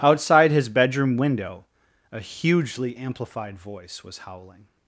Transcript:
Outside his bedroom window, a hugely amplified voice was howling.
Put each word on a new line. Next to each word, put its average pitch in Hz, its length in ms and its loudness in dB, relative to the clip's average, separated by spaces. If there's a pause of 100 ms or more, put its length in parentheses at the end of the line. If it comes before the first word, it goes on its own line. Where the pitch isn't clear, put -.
Outside 156 460 6
his 147 180 2
bedroom 127 480 2
window, 107 500 -4 (460)
a 113 80 -10
hugely 127 800 -2
amplified 113 640 -10
voice 90 420 -16
was 92 180 -18
howling. 95 500 -20 (180)